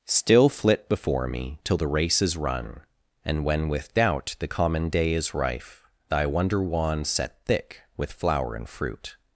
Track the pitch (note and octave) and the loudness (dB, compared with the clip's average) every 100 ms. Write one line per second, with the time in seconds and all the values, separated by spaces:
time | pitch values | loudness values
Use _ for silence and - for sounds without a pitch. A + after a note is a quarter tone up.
0 | - - - A#2 C#3 - G#2+ G#2+ - G2+ | -2 -2 6 8 8 4 2 2 0 -2
1 | - C2+ B1+ B1 B1+ D2 - C#2+ D2+ D2+ | 0 -2 -2 -4 -6 -8 -2 0 2 0
2 | E2+ - F#2 D#2 C#2+ B1+ A1+ - _ _ | 2 2 0 -2 -4 -4 -8 -14 _ _
3 | _ _ - D2+ D2+ D#2 D#2 D2 - - | _ _ -4 -2 0 0 0 -2 -2 0
4 | A2+ C#2+ - - D2+ - E2+ D#2+ E2 E2 | 2 0 -6 -8 -8 0 0 0 0 0
5 | E2 E2 D#2 D2+ C2 A#1+ - - _ _ | 0 0 -2 -2 -2 -4 -12 -20 _ _
6 | _ D2+ D2 D2+ F#2 G2+ F#2 E2 D#2+ D#2 | _ -2 0 0 0 0 0 0 0 -2
7 | D2+ - - _ - A#2+ - - _ - | -2 -4 -6 _ -2 -2 -2 -20 _ -8
8 | C#2+ - E2+ D2 B1 A1+ A1+ - C2 G#1 | -8 -2 0 0 -2 -6 -10 -6 -6 -6
9 | - - _ | -16 -18 _